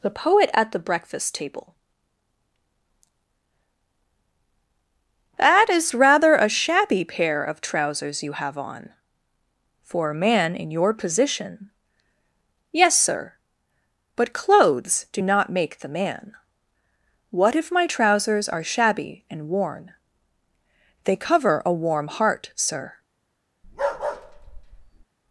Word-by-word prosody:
The 200 -4 -3
Poet 375 +6 +3
at 220 0 +2
the - - -5
Breakfast 170 0 -5
Table. - - -11 3.6
"That 430 +3 +6
is 335 -5 +1
rather 285 +5 +6
a 215 -8 +4
shabby 320 - +1
pair 155 -4 -2
of 155 - -8
trousers 145 0 -4
you 145 - -8
have 145 0 -8
on, 140 - -12 0.9
for 165 -3 -4
a 150 +2 -8
man 195 -5 +2
in - - -10
your 180 +7 0
position." 205 - -3 1.0
"Yes, 350 +1 +6
sir; - - 0 0.8
but 240 0 -2
clothes 410 +1 +3
do 200 - -5
not 200 +1 +1
make 180 -5 -4
the 160 - -13
man. 195 +7 -7 0.9
What 200 +5 +2
if 320 +1 -3
my 355 -1 +2
trousers 210 -6 +1
are 165 -1 -5
shabby 215 +1 -1
and 155 -2 -13
worn? 195 +3 -5 1.1
They 190 - +1
cover 290 - +1
a - - 0
warm 160 -3 -3
heart, 215 +6 -2
sir." - - -4
205 Hz, 110 wpm, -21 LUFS, 165-275 Hz, 3.6 s, That